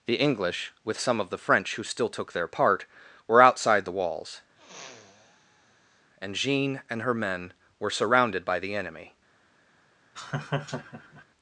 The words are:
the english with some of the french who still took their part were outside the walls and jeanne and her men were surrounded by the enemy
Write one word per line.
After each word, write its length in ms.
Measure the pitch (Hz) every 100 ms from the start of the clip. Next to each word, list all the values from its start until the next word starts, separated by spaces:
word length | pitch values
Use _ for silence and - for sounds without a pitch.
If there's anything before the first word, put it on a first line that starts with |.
| -
the 80 |
english 580 | 117 143 110 87 - - _
with 160 | 110 107
some 200 | - 117
of 100 | 95
the 80 | 98
french 380 | - 120 92
who 80 | -
still 260 | 104 - 113
took 240 | - 98
their 140 | 90 85
part 380 | - 127 95 - - - - -
were 140 | 117
outside 440 | 127 - 120 104
the 60 | 92
walls 500 | 92 87 80 - - _ _ - - - 113 101 - - _ _ _ _ _ _ _ _ _
and 140 | 98
jeanne 460 | 95 123 139 139 135 -
and 140 | 117
her 100 | 117
men 400 | 113 104 90 90 - _ _
were 120 | 104
surrounded 520 | - 110 123 120 95
by 160 | 87 90
the 160 | 95
enemy 400 | 104 90 80 82 _ _ _ _ _ _ _ _ _ _ - - 147 - 135 - 147 - - - - - _